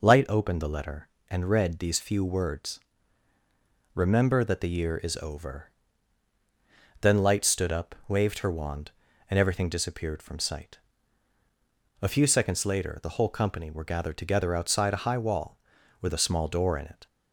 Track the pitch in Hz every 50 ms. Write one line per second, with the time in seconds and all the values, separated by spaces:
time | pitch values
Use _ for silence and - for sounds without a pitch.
0 | - 107 120 135 131 - 104 107 101 - 87 82 78 76 76 73 71 - 73 73
1 | - _ _ _ _ _ - 90 90 92 104 110 98 85 82 - 90 85 82 -
2 | - - 107 101 95 92 90 95 92 78 71 69 - - - - _ _ _ _
3 | _ _ _ _ _ _ _ _ _ _ _ _ _ _ _ _ _ _ _ -
4 | 90 92 107 117 127 131 131 127 117 - 95 - - 87 87 87 82 82 82 -
5 | - 85 - - - 78 73 73 85 71 67 71 - _ _ _ _ _ _ _
6 | _ _ _ _ _ _ _ _ _ _ _ _ _ _ _ - - _ _ -
7 | - 104 104 101 98 101 101 101 - - - - 92 87 82 85 85 _ - -
8 | - - 101 101 104 104 - - - 98 85 80 76 73 71 73 73 - _ _
9 | _ _ _ _ _ _ 98 98 98 95 92 - 92 85 90 85 - - - -
10 | - 80 78 - - - - 82 - - 80 71 - _ - _ _ _ _ _
11 | _ _ _ _ _ _ _ _ _ _ _ _ _ _ _ _ _ _ _ _
12 | - 98 - 139 147 139 - 131 113 - 90 - - 101 98 98 - - - -
13 | - 82 - - 113 104 - - 113 98 - - 82 78 78 78 78 - 85 85
14 | 82 82 78 - 87 87 98 101 95 85 87 85 85 - - - 101 101 101 98
15 | - 120 123 123 113 113 104 80 76 - - _ _ _ _ _ _ _ _ _
16 | - 92 87 80 - - 90 82 80 78 - 87 90 92 82 71 71 - - _
17 | - _ _ _ _ _